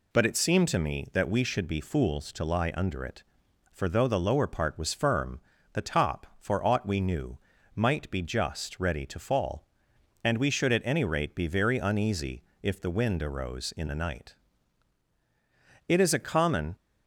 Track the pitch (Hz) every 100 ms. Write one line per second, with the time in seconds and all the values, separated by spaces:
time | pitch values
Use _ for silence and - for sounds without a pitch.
0 | _ 233 226 - - 185 170 101 78 71
1 | 69 95 80 113 123 - 82 78 - 151
2 | 104 73 - - 80 87 82 - 92 65
3 | 64 - _ _ _ _ _ - 92 110
4 | 127 101 92 139 123 - 78 - 78 -
5 | 147 95 64 64 _ _ _ - - 170
6 | 110 62 - - - 101 104 123 - 98
7 | 92 85 64 64 _ _ _ - 113 151
8 | - 98 82 113 76 - - - 90 76
9 | 67 - - 135 82 - _ _ _ _
10 | _ _ 117 113 139 - 135 117 113 160
11 | 101 76 73 - 82 95 107 127 92 107
12 | 107 92 69 64 _ _ 98 92 90 90
13 | 120 87 76 69 64 64 - - 78 73
14 | 85 65 - _ _ _ _ _ _ _
15 | _ _ _ _ _ _ _ - - 175
16 | 185 135 - 160 170 107 78 - _ _